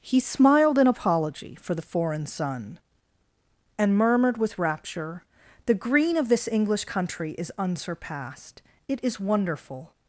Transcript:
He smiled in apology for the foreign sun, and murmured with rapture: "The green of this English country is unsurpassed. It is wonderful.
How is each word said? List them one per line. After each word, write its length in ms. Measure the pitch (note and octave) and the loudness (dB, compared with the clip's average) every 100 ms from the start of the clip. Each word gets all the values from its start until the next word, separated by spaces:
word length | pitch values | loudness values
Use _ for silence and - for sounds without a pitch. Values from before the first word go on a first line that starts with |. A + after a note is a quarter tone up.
He 180 | - B3+ | 2 0
smiled 580 | - - C4+ D4 D#4 C#4 | 0 4 6 8 4 6
in 100 | B3+ | 4
apology 680 | A#3+ G#3 E3 D#3 - - | 4 0 0 0 -6 -16
for 200 | - - | -14 -6
the 60 | E3 | -6
foreign 440 | - F3 E3 D3+ | -2 -2 -2 -4
sun, 540 | C#3+ - C#3+ B2+ G#2 E3+ _ _ _ _ _ _ _ _ _ - | -8 -6 -6 -6 -10 -16 _ _ _ _ _ _ _ _ _ 0
and 180 | G#3 | 2
murmured 420 | G3+ A3+ B3 B3+ A#3 | 4 4 4 2 2
with 220 | A3 - | -4 0
rapture: 640 | E3 D3+ - F3+ D#3 F3 _ _ - _ - | -2 -2 -8 -8 -8 -10 _ _ -20 _ 0
"The 80 | |
green 420 | G#3 A#3 C#4+ E4 E4 | 0 2 2 4 0
of 100 | A#3+ | 2
this 200 | A#3 - | 0 2
English 380 | A3 G#3 G#3 | 0 2 0
country 480 | - G3 F3+ - D#3+ | -2 -4 -4 -4 -8
is 200 | - E3 - | -6 -10 -4
unsurpassed. 1040 | F#3 F3 - E3+ - D3 B2+ - - - _ _ - | -4 -4 -6 -10 -10 -10 -10 -14 -20 -20 _ _ -6
It 100 | C#4 | -2
is 160 | B3+ A3+ | -2 -4
wonderful. 720 | G3 G#3+ F#3 D3+ - C3 E3 _ | 0 0 0 -4 -10 -16 -16 _